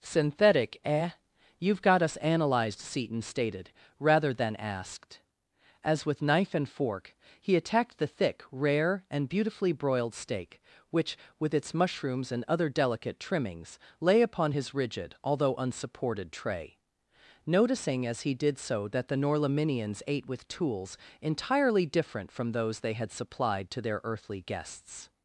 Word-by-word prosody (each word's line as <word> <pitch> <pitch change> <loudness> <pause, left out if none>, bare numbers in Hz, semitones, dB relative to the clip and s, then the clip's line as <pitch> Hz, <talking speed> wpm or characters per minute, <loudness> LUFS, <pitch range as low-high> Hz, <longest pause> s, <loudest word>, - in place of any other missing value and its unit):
"Synthetic, 160 +6 +4
eh? 155 +4 +1 0.5
You've 190 +2 +1
got 185 -2 +8
us 160 -3 +2
analyzed," 140 -9 +2
Seaton 115 -4 -4
stated, 105 -4 -4 0.3
rather 155 -1 +5
than 115 -4 -1
asked, 100 -3 -9 0.6
as 155 -1 +1
with 150 0 -1
knife 160 +7 +4
and 150 -5 +1
fork - - -4 0.2
he 190 - +2
attacked 220 +8 +2
the 155 - +1
thick, - - -1
rare, 150 +7 +2
and 145 -1 -1
beautifully 205 - +1
broiled 130 -6 0
steak - - -7 0.3
which, 165 -2 0 0.2
with 155 0 -1
its 150 -1 -1
mushrooms 135 -7 0
and 120 0 -3
other 165 0 +2
delicate 130 -5 0
trimmings, 85 -3 -4 0.2
lay 185 +8 +7
upon 165 -10 +2
his 140 -2 -3
rigid 130 -6 -4
although 140 -1 +2
unsupported 120 -6 -4
tray - - -6 0.7
noticing 170 - +3
as 115 -1 -4
he 140 - 0
did 145 +1 +1
so 105 -7 -3
that 125 +2 -3
the 140 - -1
Norlaminians 140 -6 +1
ate 145 -1 -2
with 130 -1 -8
tools 110 - -4 0.2
entirely 200 - +3
different 165 +1 -2
from 120 -3 -4
those 110 -2 -2
they 110 - -2
had 110 -4 -5
supplied 95 -2 -3
to - - -5
their 110 -3 -3
Earthly 110 -3 -6
guests. - - -10
145 Hz, 145 wpm, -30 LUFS, 120-160 Hz, 0.7 s, got